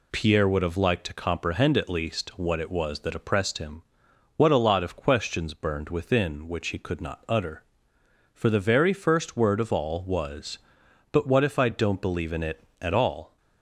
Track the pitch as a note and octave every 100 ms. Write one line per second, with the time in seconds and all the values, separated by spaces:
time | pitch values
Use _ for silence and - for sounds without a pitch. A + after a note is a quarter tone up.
0 | _ - A2 G#2 G2 F#2+ F2 F2+ F#2 F2
1 | - - F#2 E2+ E2+ E2+ C#3+ B2 - F2
2 | D#2+ - - - E2+ E2 D#2+ F2 D2+ D2+
3 | E2 D2 - G#2 F#2+ - D2+ D#2 _ _
4 | _ _ _ - D#3 C3+ A2+ G2 F2 -
5 | - B2+ - - D#2+ D2+ E2 D2 D2+ E2+
6 | - B2 F2 D2 D#2 E2+ - G#2+ - -
7 | D#2 - - A2+ E2+ D#2 _ _ _ _
8 | _ _ _ _ A#2 G#2+ F#2+ A#2+ F3 F#3
9 | - E3 - - A2 G2+ A2+ F#2 D2+ E2+
10 | F#2 F2+ D2 D2 - - _ _ _ _
11 | _ D3+ C#3 C3 C#3 - B2 F#2+ G#2 G2
12 | G2 F2 D#2+ E2 D#2+ - _ _ F2 G2
13 | A2+ D2+ D#2+ _ _ _